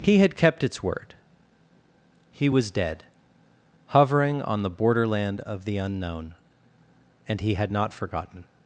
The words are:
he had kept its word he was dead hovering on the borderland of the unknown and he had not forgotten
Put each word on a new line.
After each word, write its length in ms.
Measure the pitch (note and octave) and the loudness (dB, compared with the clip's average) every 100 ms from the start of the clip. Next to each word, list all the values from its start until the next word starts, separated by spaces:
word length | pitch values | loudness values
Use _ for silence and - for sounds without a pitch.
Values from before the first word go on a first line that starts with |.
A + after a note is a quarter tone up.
he 180 | D#3+ G3+ | 4 4
had 160 | G3 | 4
kept 280 | - E3 - | 4 2 2
its 180 | C3 - | -6 -4
word 320 | F#2 - - - _ _ _ _ _ _ _ _ _ _ _ | -6 -6 -12 -20 _ _ _ _ _ _ _ _ _ _ _
he 160 | - C#3+ | -2 2
was 240 | C3 A2 | 2 0
dead 320 | G2+ E2+ D#2+ - _ _ _ _ _ _ _ _ | -2 -4 -6 -16 _ _ _ _ _ _ _ _
hovering 540 | C#3 C#3 C#3+ C#3+ C#3+ | 4 6 2 0 -2
on 200 | - G#2+ | -2 -2
the 80 | G2 | -2
borderland 720 | F2 A2+ A#2 A2+ G#2 G2+ G2+ | 0 2 2 0 0 -2 -4
of 240 | - G2+ | -8 -8
the 120 | G2+ G2+ | -6 -4
unknown 580 | G2 G2 F2 E2 D#2+ E2+ _ _ _ _ _ _ _ _ - | -4 -4 -6 -8 -12 -18 _ _ _ _ _ _ _ _ -8
and 140 | G#2 | -4
he 140 | G#2+ | -2
had 180 | F#2+ G2+ | -2 -2
not 220 | G#2 G#2+ | -2 -4
forgotten 520 | - F#2 E2+ F2 F#2 F2 _ | -6 -8 -8 -10 -18 -20 _